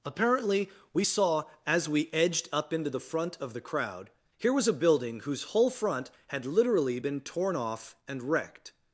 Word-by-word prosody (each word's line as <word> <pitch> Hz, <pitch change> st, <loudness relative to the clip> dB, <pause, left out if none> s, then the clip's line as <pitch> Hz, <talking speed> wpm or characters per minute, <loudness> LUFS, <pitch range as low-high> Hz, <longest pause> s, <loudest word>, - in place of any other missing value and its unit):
Apparently, 200 Hz, -, +2 dB, 0.2 s
we 185 Hz, -, +2 dB
saw, 180 Hz, -6 st, +3 dB, 0.2 s
as 165 Hz, +1 st, +3 dB
we 150 Hz, +1 st, +1 dB
edged 165 Hz, +1 st, +2 dB
up 150 Hz, +2 st, -1 dB
into 160 Hz, -2 st, -1 dB
the 130 Hz, -, -4 dB
front 165 Hz, +4 st, -4 dB
of 135 Hz, -4 st, -7 dB
the 120 Hz, -, -7 dB
crowd, 95 Hz, -2 st, -5 dB, 0.3 s
here 240 Hz, +4 st, +2 dB
was 270 Hz, -4 st, +3 dB
a 225 Hz, -, +5 dB
building 125 Hz, -9 st, +3 dB
whose 140 Hz, +1 st, -4 dB
whole 235 Hz, +4 st, +4 dB
front 210 Hz, -, -2 dB, 0.2 s
had 140 Hz, -3 st, -5 dB
literally 145 Hz, -, +3 dB
been 140 Hz, +2 st, -3 dB
torn 180 Hz, +6 st, -2 dB
off 110 Hz, -3 st, -5 dB
and 135 Hz, -3 st, -7 dB
wrecked. 155 Hz, +6 st, -3 dB
160 Hz, 180 wpm, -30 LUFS, 135-195 Hz, 0.3 s, a